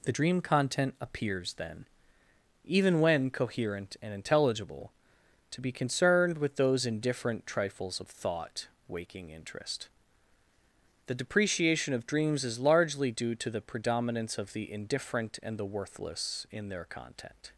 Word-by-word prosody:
The 130 - 0
dream 165 +8 +3
content 140 -4 +2
appears, 105 -7 -4
then, - - -9 0.8
even 185 -1 +5
when 155 -5 +6
coherent 105 -6 -3
and 105 -2 -9
intelligible, 105 - +1 0.6
to - - -10
be 130 -1 -3
concerned 175 +7 +4
with 145 -1 -1
those 130 -2 +3
indifferent 120 0 -2
trifles 95 -2 -4
of - - -13
thought - - -6 0.2
waking 85 -1 -11
interest. 80 0 -9 1.2
The 130 - -3
depreciation 160 +1 +3
of 120 -2 -2
dreams 150 -2 +1
is 120 0 -4
largely 145 -3 +5
due 115 +1 -2
to 120 +2 -5
the 110 -2 -4
predominance 120 +1 -2
of 100 -1 -6
the 105 -1 -7
indifferent 110 +1 -3
and 110 -1 -7
the 105 - -5
worthless 100 -1 -5
in 105 0 -10
their 90 -3 -8
content. - - -15
120 Hz, 135 wpm, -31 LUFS, 105-145 Hz, 1.2 s, when